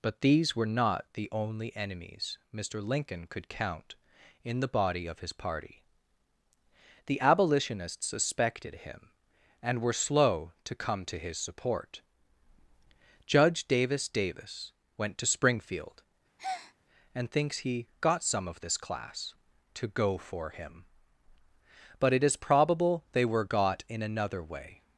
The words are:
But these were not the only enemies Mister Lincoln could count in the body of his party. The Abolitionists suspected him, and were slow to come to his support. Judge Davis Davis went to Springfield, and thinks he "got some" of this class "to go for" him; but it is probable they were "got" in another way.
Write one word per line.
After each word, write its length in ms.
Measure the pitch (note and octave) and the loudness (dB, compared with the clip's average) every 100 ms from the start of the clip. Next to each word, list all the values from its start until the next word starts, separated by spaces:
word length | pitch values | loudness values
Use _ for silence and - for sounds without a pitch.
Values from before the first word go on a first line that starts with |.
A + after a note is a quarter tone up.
But 200 | A2+ - | -4 2
these 340 | C#3 D3+ D#3 | 4 4 4
were 120 | A#2 G#2+ | 0 -2
not 380 | A2+ A#2 F2+ - | 2 2 0 -4
the 140 | - G#2 | -8 -6
only 440 | A2 G#2+ A2 A2+ G#2+ | -4 -4 -6 -8 -6
enemies 640 | G2+ F2+ E2+ - - - _ | -8 -8 -12 -12 -10 -10 _
Mister 300 | G#2 G2+ A2 | -10 -8 -6
Lincoln 440 | G#2 C#3 C#3+ F2 E2+ | -2 -2 -4 -10 -8
could 220 | G#2 - | -10 -10
count 480 | - G#2+ D#2+ - - _ _ - _ | -4 -4 -4 -12 -20 _ _ -20 _
in 160 | A#2+ A#2+ | -6 -4
the 80 | B2 | 0
body 380 | A2 F#2+ F2 E2+ | 2 2 0 -6
of 140 | D#2+ | -8
his 140 | E2+ | -10
party. 500 | - F#2 D#2+ - - _ _ _ _ _ _ _ _ _ _ - - - | -8 -6 -6 -8 -20 _ _ _ _ _ _ _ _ _ _ -20 -18 -4
The 140 | C#3 | 4
Abolitionists 880 | C3 E3+ F3+ C#3+ - G#2+ F2 - - | 6 6 6 4 2 -6 -6 -8 -8
suspected 680 | - - - A#2 - - - | -2 -2 2 0 0 -14 -14
him, 340 | D2 - - _ _ _ _ _ | -16 -16 -20 _ _ _ _ _
and 200 | A#2+ B2 | -4 0
were 120 | A#2+ | 0
slow 580 | A2+ - D3 C3+ E2+ E2 _ | 0 2 4 4 4 -6 _
to 120 | - B2 | -12 -6
come 280 | - G2+ F2+ | -4 -4 -4
to 120 | E2+ | -8
his 200 | E2+ D#2+ | -8 -8
support. 640 | - - B2+ G#2+ - - _ _ _ _ _ - _ _ _ _ _ _ - | -10 -6 -4 -4 -6 -20 _ _ _ _ _ -20 _ _ _ _ _ _ 4
Judge 420 | C#3+ D#3+ E3+ - | 6 6 4 0
Davis 400 | B2 B2+ C#3 - | 2 2 -2 -2
Davis 640 | A2 F#2+ - - - - _ _ - | -2 -2 -4 -14 -14 -16 _ _ -6
went 220 | G#2 F2+ | -6 -2
to 80 | A2 | -2
Springfield, 760 | - B2+ A#2 - F2 - - _ _ _ _ F#5+ F#5 - _ _ _ _ | 4 2 2 -4 -8 -8 -18 _ _ _ _ -8 -8 -10 _ _ _ _
and 160 | B2+ A#2+ | -8 -2
thinks 280 | D3 D3 - | 0 0 -2
he 280 | C3 A#2+ A#2+ _ | -2 -4 -6 _
"got 220 | D#3+ E3+ | 2 2
some" 260 | - G#2+ F2+ | 0 -2 -2
of 120 | E2 | -8
this 180 | E2+ - | -6 -6
class 560 | - - - - - - _ _ _ | -4 -8 -8 -12 -12 -14 _ _ _
"to 140 | - A2+ | -8 -6
go 280 | - G#2 F#2 | 0 0 0
for" 320 | - F2+ D#2 | -6 -8 -8
him; 380 | - D#2 E2+ - _ _ _ - - _ _ _ - - - | -10 -14 -14 -20 _ _ _ -20 -20 _ _ _ -20 -20 2
but 160 | C3 | 4
it 80 | B2+ | 6
is 120 | C#3+ | 4
probable 720 | - - C#3+ D#3 E3+ F3 E3+ _ | 2 4 6 6 4 2 0 _
they 140 | B2+ A#2+ | 0 2
were 180 | A2+ | 2
"got" 400 | G2+ G#2+ G2 F#2 - | 2 2 2 0 -6
in 160 | A2+ | -6
another 400 | G#2+ G#2+ G#2 F#2+ | -4 -2 -2 -4
way. 400 | D#2+ D2 - G2+ _ | -8 -12 -12 -20 _